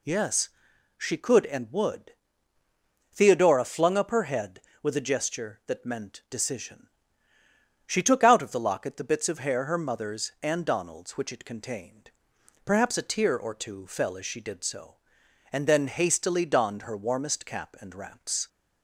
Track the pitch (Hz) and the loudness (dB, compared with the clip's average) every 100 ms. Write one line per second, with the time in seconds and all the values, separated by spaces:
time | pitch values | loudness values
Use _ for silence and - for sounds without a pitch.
0 | - 185 202 - - _ _ _ _ _ | -2 -2 0 -2 -4 _ _ _ _ _
1 | - 170 - 233 - 135 113 165 190 90 | -6 -4 4 4 4 -6 -4 -2 -2 -4
2 | - _ _ _ _ _ _ _ _ _ | -16 _ _ _ _ _ _ _ _ _
3 | _ - 202 165 180 131 117 - 170 196 | _ 6 6 8 8 6 2 2 2 2
4 | 190 226 156 131 101 92 _ _ 147 143 | 0 -2 0 -4 -4 -12 _ _ -4 -2
5 | 123 127 - - 110 104 - 131 123 117 | -2 -2 -2 -6 -10 -12 -8 -6 -4 -8
6 | 101 - _ 123 - 123 - - _ _ | -8 -18 _ -6 -4 -4 -10 -18 _ _
7 | _ _ _ _ _ _ _ _ - 185 | _ _ _ _ _ _ _ _ -2 -2
8 | 180 254 233 226 131 127 110 95 143 - | 2 6 8 6 4 -2 -2 -2 -6 -10
9 | 131 151 - 147 139 123 135 170 147 113 | -2 -2 -2 -4 -2 -2 -2 -4 -4 -4
10 | 107 107 - _ 151 170 156 113 87 80 | -6 -6 -10 _ -4 -2 0 -2 -4 -14
11 | 90 - 139 123 - 113 127 113 90 - | -12 -8 -8 -8 -12 -12 -8 -10 -10 -20
12 | - _ _ _ _ _ - 208 240 170 | -20 _ _ _ _ _ 0 2 2 0
13 | - - 208 123 113 107 - 98 95 - | -4 0 2 0 -4 -8 -10 -10 -10 -4
14 | 98 92 - 120 110 92 - 101 80 _ | -2 -2 -10 -8 -10 -8 -8 -8 -16 _
15 | _ _ _ _ _ 139 147 151 139 - | _ _ _ _ _ -2 4 4 2 0
16 | 175 - 185 175 165 139 107 104 117 104 | 2 2 0 0 2 2 2 -2 -8 -6
17 | 110 131 147 - - 107 76 - 98 90 | -2 -2 -2 -6 -6 -8 -8 -14 -16 -12
18 | 92 - - - - _ _ _ | -14 -12 -6 -6 -6 _ _ _